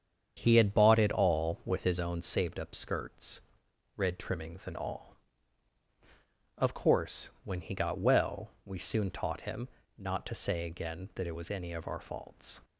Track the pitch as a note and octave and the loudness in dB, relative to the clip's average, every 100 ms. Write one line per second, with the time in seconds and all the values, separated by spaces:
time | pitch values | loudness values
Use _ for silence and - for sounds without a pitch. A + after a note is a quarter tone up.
0 | _ _ _ - A#2+ A2+ G#2 G#2+ G#2+ A2 | _ _ _ -2 6 6 6 6 6 6
1 | G#2 - F#2 D#2 D#2+ F2 - F#2 F#2 F2 | 4 4 4 4 0 -2 -2 0 0 0
2 | E2+ E2+ - G#2+ F2 - E2 - - D#2+ | 0 0 0 2 0 -4 -4 -4 -2 -4
3 | A#1+ - - - _ _ _ _ _ - | -6 -6 -4 -4 _ _ _ _ _ -2
4 | F#2+ F2+ - E2 E2 F2+ - D#2+ D#2 - | -2 -2 -6 -6 -6 -8 -8 -6 -6 -8
5 | - - _ _ _ _ _ _ _ _ | -12 -20 _ _ _ _ _ _ _ _
6 | - - _ _ _ - B2+ - E3+ G#2 | -20 -20 _ _ _ -2 -2 2 2 4
7 | E2 - - _ - F2+ - G2 E2+ F#2 | 2 -2 -4 _ -6 -6 -4 -2 -2 0
8 | G#2 B2+ E2 E2 G#2+ _ - G2 - A2 | 4 4 2 -4 -10 _ -10 -2 0 2
9 | G2 - F2 D#2+ - G#2 B2+ - _ - | 0 -2 -4 -2 -6 -6 -8 -12 _ -10
10 | F#2+ F#2 - A2 - E2+ E2+ E2 E2+ E2 | -4 -4 0 0 2 0 -4 -6 -6 -6
11 | G2 - E2+ E2 E2 G2 F2 E2+ E2 E2 | -8 -6 -4 -4 -6 -6 -4 -6 -6 -8
12 | - - - - - - _ | -8 -10 -10 -8 -6 -6 _